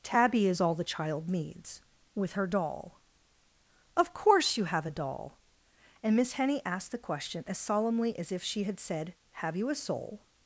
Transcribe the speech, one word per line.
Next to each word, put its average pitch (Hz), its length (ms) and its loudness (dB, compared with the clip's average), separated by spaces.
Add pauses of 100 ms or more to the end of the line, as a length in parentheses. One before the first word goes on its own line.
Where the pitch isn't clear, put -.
Tabby 233 440 4
is 180 120 2
all 170 160 2
the 170 80 -4
child 156 460 -4
needs, 165 520 -6 (340)
with 196 180 -4
her 196 140 -2
doll. 175 520 -4 (960)
Of - 180 2
course - 440 6
you 208 80 2
have 160 220 -2
a 156 40 -4
doll?" - 460 -6 (640)
and 220 140 4
Miss 247 180 2
Henny 269 320 2
asked 185 260 -4
the 247 60 -6
question 165 480 -6
as 190 140 -4
solemnly 226 580 0
as - 140 -6
if 180 100 -4
she - 220 -4
had 190 160 -4
said, 165 340 -4 (200)
"Have 165 220 -4
you 214 140 0
a 294 60 0
soul?" - 480 -6 (220)